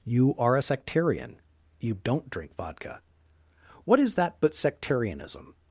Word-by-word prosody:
You 125 +4 +2
are 120 +1 +3
a 140 - +3
sectarian. 145 - 0 0.4
You 115 -2 -4
don't 130 +8 -4
drink 80 - -10
vodka. - - -12 0.8
What 245 +5 +6
is 260 -6 +2
that 175 -1 0
but 155 0 +2
sectarianism?" 115 - -1
135 Hz, 135 wpm, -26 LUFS, 120-155 Hz, 0.8 s, What